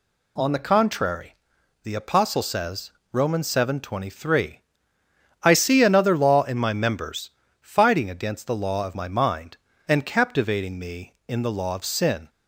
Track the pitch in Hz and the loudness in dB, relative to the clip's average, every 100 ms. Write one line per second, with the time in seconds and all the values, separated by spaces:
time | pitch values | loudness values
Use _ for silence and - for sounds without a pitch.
0 | _ _ _ - 135 139 - 202 220 - | _ _ _ -4 -2 -2 2 4 4 0
1 | 92 87 - _ _ _ _ _ 110 104 | -2 -4 -10 _ _ _ _ _ -8 -8
2 | - 185 214 143 - 101 85 98 - _ | 0 0 2 -2 -4 -4 -6 -8 -14 _
3 | _ 123 147 165 156 131 120 143 - 98 | _ -2 0 0 0 0 0 -2 -6 -8
4 | 95 - 151 156 80 - _ _ _ _ | -8 -10 0 0 0 -10 _ _ _ _
5 | _ _ _ _ 170 165 - 269 226 196 | _ _ _ _ 4 4 4 4 6 6
6 | 196 165 139 143 135 120 113 104 117 98 | 4 4 6 4 2 -2 -2 0 -2 -2
7 | 76 - - _ _ _ _ - 226 196 | -8 -10 -14 _ _ _ _ 2 4 2
8 | 98 87 107 107 - 113 98 98 95 98 | -2 -6 -6 -6 -6 -4 -2 -2 -4 -8
9 | 90 104 131 82 82 - _ _ - 147 | -6 -2 -2 -2 -12 -20 _ _ -2 -2
10 | 143 226 240 147 107 101 95 92 90 87 | 0 0 0 0 0 -2 -4 -8 -10 -12
11 | 92 _ - 120 120 101 92 92 - - | -16 _ -8 -4 -2 -4 -4 -6 -6 -2
12 | 170 92 80 _ | -2 -2 -10 _